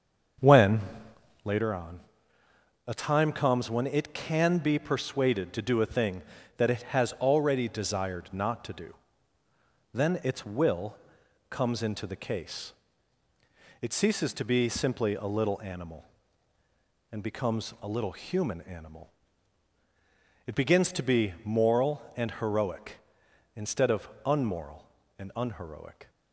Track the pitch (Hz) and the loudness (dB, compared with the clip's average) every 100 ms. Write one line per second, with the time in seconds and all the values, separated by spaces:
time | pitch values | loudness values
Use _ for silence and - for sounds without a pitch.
0 | _ _ _ - 131 139 101 107 101 - | _ _ _ 4 10 10 10 4 0 -12
1 | - - _ _ 104 104 110 92 85 87 | -18 -20 _ _ -2 0 0 -4 -8 -14
2 | - _ _ _ _ _ _ _ - 113 | -20 _ _ _ _ _ _ _ -10 -8
3 | - 151 156 - 139 123 110 117 131 143 | 0 2 2 2 2 2 0 -2 0 -2
4 | - - - 160 170 175 147 147 - 135 | -4 -12 -4 2 2 2 2 0 0 -4
5 | - 139 131 104 90 120 107 117 110 127 | -2 0 2 2 -2 -4 0 2 2 2
6 | 107 92 - - - - 120 120 - 135 | 0 -2 -14 -20 -20 0 2 2 -2 0
7 | 120 - 131 151 147 135 117 110 98 98 | 0 0 2 2 2 0 -2 -4 -4 -2
8 | 95 87 - 95 104 117 - 95 85 - | -4 -6 -8 -4 -4 -4 -10 -12 -14 -16
9 | _ _ _ _ _ _ _ _ _ 113 | _ _ _ _ _ _ _ _ _ 0
10 | 151 180 131 - 107 107 156 87 101 - | 0 2 -2 -4 -8 0 2 2 -6 -10
11 | - _ _ _ _ - 123 113 110 101 | -20 _ _ _ _ -2 -2 0 -4 -4
12 | 95 95 - 104 78 - - _ _ _ | -8 -10 -6 -6 -6 -14 -14 _ _ _
13 | _ _ _ _ _ _ - - 120 - | _ _ _ _ _ _ -20 -10 -6 0
14 | 214 208 143 - 110 123 120 - 135 120 | 0 2 -2 -4 0 2 2 0 -2 0
15 | 110 101 101 107 107 98 101 90 85 82 | 0 0 -2 0 0 -2 -6 -10 -12 -14
16 | - _ _ _ _ _ _ _ _ _ | -20 _ _ _ _ _ _ _ _ _
17 | _ 110 101 - 120 113 - - 104 110 | _ -8 -8 -2 -2 -2 -6 -12 -6 -4
18 | 104 - - 185 151 85 87 87 80 80 | -4 -8 -4 -2 -2 -6 -12 -14 -14 -18
19 | - _ _ _ _ _ _ _ _ _ | -20 _ _ _ _ _ _ _ _ _
20 | _ _ _ _ - 113 127 180 180 165 | _ _ _ _ -6 -2 4 4 4 -2
21 | 127 120 104 80 104 113 113 117 139 147 | 2 2 2 -4 -2 2 4 4 2 -2
22 | - - 113 - 113 104 101 82 - - | -10 -6 -6 -4 -2 0 0 -4 -14 -20
23 | _ _ _ _ _ - 104 - 127 107 | _ _ _ _ _ -12 -8 0 2 2
24 | - - 139 147 120 85 73 76 - _ | -2 -8 -2 0 0 -4 -8 -16 -20 _
25 | _ - 95 117 123 98 82 78 50 - | _ -14 -10 -6 -6 -6 -12 -12 -16 -20
26 | - _ _ | -20 _ _